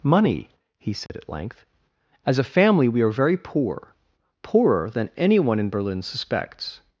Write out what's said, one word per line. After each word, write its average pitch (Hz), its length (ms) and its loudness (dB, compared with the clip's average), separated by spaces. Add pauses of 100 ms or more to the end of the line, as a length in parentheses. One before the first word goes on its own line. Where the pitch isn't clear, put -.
'Money,' 143 460 2 (300)
he - 140 -6
said - 220 -12
at - 140 -16
length. 82 340 -10 (640)
'As 135 140 0
a 135 40 -2
family 180 440 4
we 117 140 2
are 110 100 2
very 139 260 0
poor 127 560 -6 (480)
poorer 113 480 2
than 110 260 -4
anyone 160 440 2
in 104 100 -2
Berlin 98 320 -4
suspects. - 800 -8 (200)